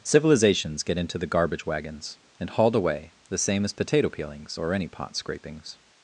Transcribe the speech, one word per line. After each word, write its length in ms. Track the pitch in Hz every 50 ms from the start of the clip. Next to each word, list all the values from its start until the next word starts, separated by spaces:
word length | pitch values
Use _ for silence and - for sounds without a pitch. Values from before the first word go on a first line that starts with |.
| _
Civilizations 800 | - - 151 151 160 151 117 110 104 92 - - 82 76 73 -
get 140 | - 87
into 200 | 87 87 82 -
the 100 | 87 85
garbage 380 | 78 - 85 85 78 80 78 -
wagons 520 | 82 78 78 73 78 78 76 - - - _ _ _ _ _
and 100 | 92 92
hauled 260 | - - 110 117 113
away 380 | 113 90 82 73 76 80 - _ _ _ _
the 80 | 95
same 260 | 90 - - 98 101 101
as 80 | 101
potato 380 | - - 110 - - 151 - 82
peelings 480 | - - 78 73 73 73 78 - -
or 180 | - 82 82 92
any 140 | 98 87
pot 280 | - - - 71 - -
scrapings. 600 | - - - 73 73 - 76 76 78 - - - _ _ _ _ _